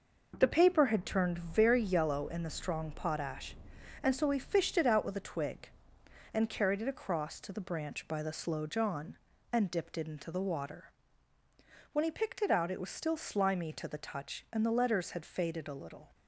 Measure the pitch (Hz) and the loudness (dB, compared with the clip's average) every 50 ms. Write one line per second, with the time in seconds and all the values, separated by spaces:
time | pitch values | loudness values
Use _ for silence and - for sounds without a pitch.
0 | _ _ _ _ _ _ - - 269 - - 311 359 359 359 320 285 226 220 190 | _ _ _ _ _ _ 4 4 4 4 8 6 6 8 8 6 4 4 4 0
1 | - - - 196 180 180 170 165 170 170 165 220 220 233 247 247 220 190 180 170 | -2 0 0 0 0 0 -2 -4 -6 -2 4 4 6 6 6 4 2 2 2 4
2 | 160 156 143 143 147 - - 170 170 156 - - - - 165 160 160 156 147 - | 4 4 0 0 -2 -2 -4 -4 -4 -4 -6 -4 -4 -2 -2 -2 -4 -6 -6 -4
3 | - 175 156 151 143 135 131 - - - - - - - - - - - - - | -2 -2 0 0 -2 -4 -6 -8 -10 -12 -12 -14 -16 -16 -16 -16 -16 -16 -14 -2
4 | - 254 262 - 302 285 277 269 - - - 403 370 - - 349 285 254 220 214 | 0 0 2 2 2 2 2 0 -2 2 2 2 2 4 2 4 4 6 4 4
5 | - 202 190 202 - - - 170 151 131 - - - - - - - - - - | 2 0 -6 -6 -8 -6 -4 -2 -2 -2 -4 -8 -14 -20 -20 -20 -20 -20 -20 -20
6 | - - - - - - - 220 226 220 - - 220 190 196 190 220 269 269 - | -20 -20 -20 -20 -18 -4 0 0 0 0 0 0 2 2 2 2 -2 -4 -4 -6
7 | - - 180 160 151 156 - - - - 180 214 180 - 180 160 147 147 127 - | -2 -2 0 0 0 -4 -8 -12 -12 -8 -8 -8 -4 -4 -4 -4 -4 -4 -6 -8
8 | - - 160 151 151 156 151 - - 175 160 156 156 151 - 226 226 208 175 143 | -6 -4 -4 -2 -2 -4 -6 -4 -2 -2 -2 -2 -2 -2 0 0 0 0 0 -4
9 | 156 180 254 _ _ _ _ _ _ _ - 233 208 175 - 165 156 - - 170 | -6 -8 -12 _ _ _ _ _ _ _ 2 2 2 2 0 -2 -2 -2 -4 -4
10 | 156 156 156 147 - 160 160 185 196 196 175 143 139 139 - 170 - - _ _ | -4 -4 -6 -8 -8 -6 -4 -2 0 0 -2 -2 -2 -6 -8 -14 -16 -20 _ _
11 | _ _ _ _ _ _ _ _ _ _ _ - _ - - - - _ _ 294 | _ _ _ _ _ _ _ _ _ _ _ -20 _ -20 -20 -20 -20 _ _ 0
12 | 311 330 311 - 440 427 - - 427 330 226 180 170 170 185 - - - - - | 0 0 0 -2 -4 -4 0 -2 2 4 4 4 4 0 -2 -4 -4 -8 -8 -4
13 | - 320 330 294 - - - 208 196 190 190 180 170 156 151 - - 147 - 151 | -2 -2 -2 -2 -4 -4 2 4 4 4 4 2 -2 -4 -6 -6 -8 -6 -6 -8
14 | - - - 139 139 - - - - _ - 220 220 226 226 240 247 247 226 220 | -10 -8 -8 -8 -8 -8 -10 -12 -12 _ 0 0 2 4 4 2 4 4 2 0
15 | 214 - - 170 156 - - - 175 165 160 165 147 151 139 139 170 165 - - | 0 -2 -8 -8 -8 -6 -2 -2 -2 0 -2 -4 -6 -6 -8 -8 -10 -12 -14 -14
16 | 151 - _ _ _ | -16 -20 _ _ _